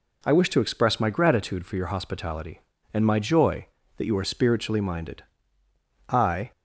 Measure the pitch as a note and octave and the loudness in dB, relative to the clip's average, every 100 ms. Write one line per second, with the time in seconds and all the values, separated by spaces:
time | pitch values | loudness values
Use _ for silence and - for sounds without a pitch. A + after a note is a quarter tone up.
0 | _ _ - D#3+ F3+ C#3+ A2 - A2+ - | _ _ 2 2 4 0 -2 2 0 2
1 | A2 G2+ E3+ A#2+ - F#2+ F2 F#2+ F2+ F#2+ | -2 2 2 2 0 -8 -4 -6 -4 -6
2 | - F#2 E2 D#2 D#2 - _ _ _ G#2+ | -6 -8 -6 -8 -10 -16 _ _ _ 0
3 | A2 G#2+ G#2+ D#3+ A#2 D#2 - _ _ _ | 2 2 2 4 4 0 -10 _ _ _
4 | - G2 F#2+ - B2 A#2 - G#2+ G2+ E2+ | -2 -2 -4 0 2 2 0 -2 -2 -4
5 | D#2 C2+ _ _ _ _ _ _ _ _ | -8 -14 _ _ _ _ _ _ _ _
6 | - B2+ G#2 E2+ A#2+ _ | -2 0 2 -2 -8 _